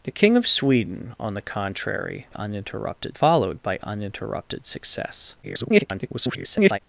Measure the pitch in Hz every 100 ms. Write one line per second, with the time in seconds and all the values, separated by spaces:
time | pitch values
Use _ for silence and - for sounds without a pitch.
0 | - - 208 240 233 - 139 123 90 92
1 | - - 110 98 - 107 98 95 104 98
2 | 90 98 - - 104 104 98 104 - -
3 | - - 147 165 92 78 - 95 - 104
4 | 101 - 107 - - - - - - -
5 | - - - - - - - 208 - 95
6 | - - 127 - - - 196 101